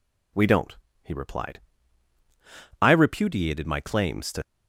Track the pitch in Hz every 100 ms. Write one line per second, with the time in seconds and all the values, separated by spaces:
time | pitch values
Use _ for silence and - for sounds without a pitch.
0 | _ _ _ 98 104 98 - - _ _
1 | - 69 67 65 - - _ _ _ _
2 | _ _ _ _ - - - - 113 165
3 | 151 - 208 104 80 76 78 71 - 110
4 | 92 53 - - - _